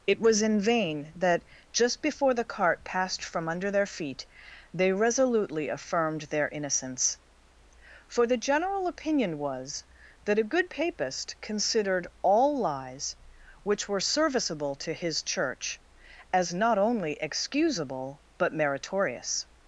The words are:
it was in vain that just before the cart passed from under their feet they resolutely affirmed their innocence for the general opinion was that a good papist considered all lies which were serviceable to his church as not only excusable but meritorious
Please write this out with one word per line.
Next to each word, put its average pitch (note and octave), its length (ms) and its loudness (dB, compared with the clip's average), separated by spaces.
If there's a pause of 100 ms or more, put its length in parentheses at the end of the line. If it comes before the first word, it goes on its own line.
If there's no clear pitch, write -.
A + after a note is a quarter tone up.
it G3+ 120 2
was A3 220 4
in A3 180 4
vain F3+ 580 0
that F3 260 4 (280)
just A#3+ 300 2
before C#4 320 2
the A#3 160 -2
cart F3 340 0
passed F#3 400 -2
from E3 240 -4
under F3+ 220 -2
their G3+ 160 2
feet C#3+ 400 -8 (480)
they F#3 180 4
resolutely A3 800 2
affirmed D#3 540 -2
their D3+ 260 0
innocence C#3 720 -4 (880)
for A#3+ 180 2
the A#3+ 120 2
general F4+ 500 0
opinion C#4 500 0
was C#3 460 -6 (420)
that G#3 140 4
a A3 100 0
good F4+ 220 0
papist C#4 720 -4
considered G3+ 680 0 (160)
all C4 360 4
lies C#3 580 -4 (480)
which G#3 240 0
were G3+ 100 0
serviceable F3+ 760 0
to - 160 -6
his D#3+ 300 -4
church - 580 -4 (520)
as F3 220 2
not G#3+ 240 2
only G3 360 2
excusable D3+ 1080 -2 (140)
but E3+ 160 0
meritorious D3 960 -2 (200)